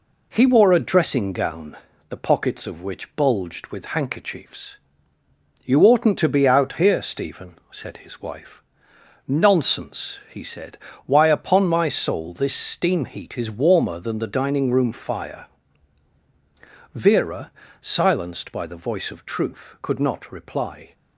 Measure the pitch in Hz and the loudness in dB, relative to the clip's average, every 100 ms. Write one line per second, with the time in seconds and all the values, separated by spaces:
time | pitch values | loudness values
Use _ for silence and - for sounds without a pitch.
0 | _ _ _ - 254 247 196 175 123 185 | _ _ _ 2 6 6 6 4 4 2
1 | - 127 98 90 87 80 76 - _ _ | 2 -2 -2 -2 -4 -4 -14 -16 _ _
2 | _ - - 147 131 123 107 82 92 92 | _ -8 0 2 0 -4 -10 -8 -8 -10
3 | - - 143 110 90 - - 98 - 165 | -10 0 0 0 -4 -10 -10 -12 -6 -4
4 | 135 - - - - - - - _ _ | -4 -8 -10 -14 -16 -18 -18 -20 _ _
5 | _ _ _ _ _ _ - 139 208 247 | _ _ _ _ _ _ 0 6 6 6
6 | 220 - 151 143 135 135 135 - 190 160 | 2 2 0 2 4 4 2 0 0 2
7 | - - 85 - 90 - _ - - - | -4 -6 -8 -10 -16 -18 _ -14 -12 -14
8 | - - 90 - - - _ _ _ _ | -18 -12 -10 -10 -16 -20 _ _ _ _
9 | _ _ - 143 202 185 - - 76 - | _ _ -4 2 4 4 2 -2 -6 -12
10 | - - - 104 - - 80 - - - | -12 -12 -14 -12 -12 -12 -14 -16 -20 -18
11 | - 143 160 151 - 190 185 170 160 - | 2 4 6 4 4 2 4 2 0 -2
12 | - 90 80 87 139 - - - 175 185 | -2 -2 -6 -4 -2 -2 -6 -2 0 0
13 | 127 110 82 - 113 107 156 180 110 85 | -2 -8 -10 -6 -6 0 4 4 2 -2
14 | 104 110 107 131 135 143 135 127 123 - | -6 -4 -2 -2 0 0 2 2 0 -4
15 | - 107 76 - - _ _ _ _ _ | -6 -6 -6 -12 -20 _ _ _ _ _
16 | _ _ _ _ _ _ - - - 117 | _ _ _ _ _ _ -20 -20 -16 2
17 | 143 214 90 92 143 _ - _ - - | 4 4 0 -8 -12 _ -20 _ -6 0
18 | 185 131 87 87 - 101 85 82 117 104 | 2 0 -4 -8 -8 -8 -8 -6 -6 -6
19 | - - - - 160 - - - - 131 | -8 -12 -12 -4 -4 -4 -20 -14 -6 -2
20 | 139 98 - 90 - 143 107 73 - _ | -2 -2 -12 -16 -8 -6 -6 -10 -20 _
21 | _ | _